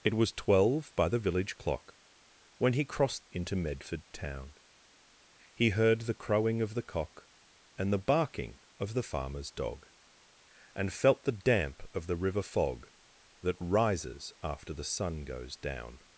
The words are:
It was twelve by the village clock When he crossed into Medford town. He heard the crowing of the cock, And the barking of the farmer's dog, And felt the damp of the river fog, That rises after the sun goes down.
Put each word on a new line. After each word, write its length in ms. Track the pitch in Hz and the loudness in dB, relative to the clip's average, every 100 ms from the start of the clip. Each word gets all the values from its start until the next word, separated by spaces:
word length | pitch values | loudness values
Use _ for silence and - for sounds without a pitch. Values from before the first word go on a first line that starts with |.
It 120 | 107 | 2
was 160 | 110 113 | 2 2
twelve 640 | - - 95 107 147 147 | 0 4 6 6 2 -2
by 140 | - 87 | 0 2
the 100 | 117 | 2
village 380 | 101 87 101 - | 0 0 -2 -4
clock 380 | - 65 - - _ _ _ - _ _ | -4 -4 -8 -20 _ _ _ -20 _ _
When 160 | 127 | 2
he 120 | 127 | 2
crossed 380 | 143 - 135 - _ | -2 0 0 0 _
into 240 | 90 87 | -8 -4
Medford 480 | 95 80 71 - 80 - | -2 -2 -4 -6 -10 -10
town. 420 | - 73 67 65 - _ _ _ _ _ _ _ _ - | -10 -8 -8 -12 -18 _ _ _ _ _ _ _ _ -20
He 160 | - 117 | 2 2
heard 320 | 98 113 113 | 6 4 4
the 160 | 113 110 | 0 -4
crowing 440 | - 107 113 113 | 2 2 2 0
of 120 | 107 | 0
the 80 | 113 | -2
cock, 460 | - 85 76 - - _ _ _ _ - | -4 -4 -4 -10 -20 _ _ _ _ -2
And 140 | 98 | 0
the 120 | 101 | 2
barking 560 | 101 151 151 - 58 - _ - | 4 2 2 -4 -10 -12 _ -8
of 140 | 104 | -4
the 100 | 117 | -4
farmer's 480 | - 71 67 71 69 | -4 -4 -4 -6 -8
dog, 360 | - 60 - - - _ _ _ _ _ - - | -6 -6 -6 -16 -20 _ _ _ _ _ -20 -14
And 180 | - 98 | -4 -4
felt 320 | - 135 127 | 4 4 4
the 140 | - 107 | -2 0
damp 480 | - 110 73 - - | 2 4 2 -6 -8
of 140 | 95 85 | -8 -4
the 100 | 87 | 0
river 260 | 95 98 | 0 0
fog, 480 | - 107 73 62 - - - - - - | -2 0 0 -2 -12 -20 -20 -20 -20 -4
That 140 | 90 87 | -4 -2
rises 760 | 87 101 113 90 64 58 - - | 0 2 2 0 -4 -12 -14 -8
after 300 | 78 73 - | -8 -6 -8
the 160 | 76 71 | -8 -6
sun 360 | - 92 80 | -4 -4 -4
goes 320 | 73 64 64 - | -8 -10 -10 -8
down. 420 | 71 65 58 62 - | -8 -6 -10 -16 -20